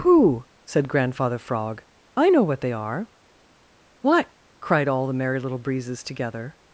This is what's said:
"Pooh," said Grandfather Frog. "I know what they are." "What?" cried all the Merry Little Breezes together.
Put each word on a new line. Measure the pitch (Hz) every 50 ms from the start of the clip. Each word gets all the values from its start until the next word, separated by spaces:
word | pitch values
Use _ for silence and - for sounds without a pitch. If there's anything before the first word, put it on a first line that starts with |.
"Pooh," | - 349 359 330 247 170 127 117 - _ _ _ _
said | - - 151 139 131
Grandfather | - 143 127 123 123 - 135 123 120
Frog. | 117 - - 127 113 110 110 110 - _ _ _ _ _ _ _
"I | 247 311 381
know | 370 294
what | 208 156 139 -
they | - 127
are." | 120 110 107 107 117 165 226 _ _ _ _ _ _ _ _ _ _ _ _ _ _ _ _ _ _ _
"What?" | - 269 330 339 - - _ _ _ _ _ _
cried | - - 185 151 143
all | 143 135 131 131
the | 135 131
Merry | 131 131 131 131 135
Little | 127 131 131
Breezes | 123 117 135 131 131 120 123 123 - -
together. | - 131 127 127 117 113 117 113 139 - _ _ _